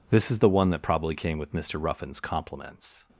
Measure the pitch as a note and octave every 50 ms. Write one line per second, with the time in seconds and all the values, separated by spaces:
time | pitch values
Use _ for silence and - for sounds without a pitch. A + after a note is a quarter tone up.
0 | _ _ - A2+ - - B2 G#2+ - G#2 F#2+ G2 F#2+ F#2 F2 D2+ - - E2+ D#2
1 | D#2+ D#2+ D#2 - - E2+ D#2 D#2 D2+ - - E2 D2+ - - D#2 D#2 D#2+ - -
2 | D2 C2+ C2+ - - - E2 D#2+ D#2+ - - C#2+ C#2 C#2 - _ - - - -
3 | - _ _